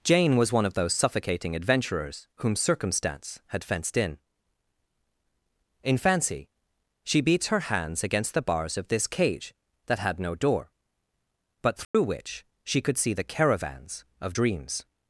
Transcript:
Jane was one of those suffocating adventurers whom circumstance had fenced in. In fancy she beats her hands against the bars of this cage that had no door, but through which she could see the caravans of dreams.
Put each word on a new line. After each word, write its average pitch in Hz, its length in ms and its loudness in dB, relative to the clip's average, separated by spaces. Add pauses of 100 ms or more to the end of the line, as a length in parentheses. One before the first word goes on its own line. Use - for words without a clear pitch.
Jane 165 320 6
was 120 160 4
one 113 140 4
of 95 80 0
those 87 200 0
suffocating 90 600 0
adventurers 87 720 -2 (100)
whom 110 180 0
circumstance - 920 -2
had - 160 -6
fenced - 340 -2
in. 87 200 0 (1700)
In 131 140 2
fancy 151 520 0 (560)
she - 160 2
beats 165 280 2
her 214 120 2
hands 85 440 -2
against 104 300 -2
the 165 80 0
bars 82 360 -2
of 92 120 -8
this 110 180 0
cage - 480 -2 (320)
that 123 120 0
had 90 200 -2
no 87 160 -2
door, 101 360 0 (920)
but 117 140 0
through - 260 0
which - 420 -6 (180)
she - 180 0
could 127 160 0
see 113 160 0
the 95 100 -2
caravans 80 840 -2 (160)
of 90 140 -6
dreams. 98 520 -2 (260)